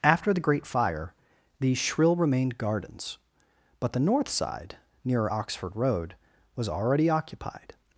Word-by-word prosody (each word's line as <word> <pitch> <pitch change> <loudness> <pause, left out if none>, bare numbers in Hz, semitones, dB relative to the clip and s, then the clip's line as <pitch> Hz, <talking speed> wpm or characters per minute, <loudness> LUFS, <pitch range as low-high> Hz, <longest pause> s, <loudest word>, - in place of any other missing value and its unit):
After 165 +7 +6
the 180 - 0
Great 150 -2 +2
Fire, 85 -9 -1 0.5
these 130 -2 +2
shrill 160 +6 +4
remained 130 -7 +1
gardens, 105 -4 -5 0.6
but - - -2
the 125 - 0
north 245 - +3
side, - - -3 0.3
nearer 120 -4 +1
Oxford 105 -3 -5
Road, 110 -8 -1 0.4
was 120 - -3
already 135 +11 +2
occupied. 160 0 -4
130 Hz, 135 wpm, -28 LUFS, 110-155 Hz, 0.6 s, After